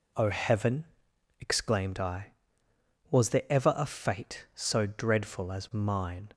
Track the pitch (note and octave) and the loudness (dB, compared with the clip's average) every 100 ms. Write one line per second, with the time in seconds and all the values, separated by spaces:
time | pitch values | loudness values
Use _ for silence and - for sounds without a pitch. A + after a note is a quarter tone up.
0 | _ - G#2+ - - A2 A#2+ C3+ - _ | _ 0 0 0 2 4 4 0 -6 _
1 | _ _ _ _ - - - G#2 F#2+ F#2+ | _ _ _ _ -2 -2 2 0 0 -4
2 | F#2 F2+ G2 _ _ _ _ _ _ _ | -4 -4 -10 _ _ _ _ _ _ _
3 | _ C3+ A2+ C3+ - C#3+ D3+ C#3+ C#3 - | _ 4 4 0 2 4 4 2 -4 -4
4 | - G2+ - - - - - A#2 G#2 G#2 | -4 -4 -8 -16 -16 -8 -2 0 0 -2
5 | A2+ A2 G2+ - F2+ F#2+ - G#2+ G#2 G2 | 2 2 0 -8 -6 -6 -6 -2 0 0
6 | F2+ F2+ G#2 | -4 -8 -14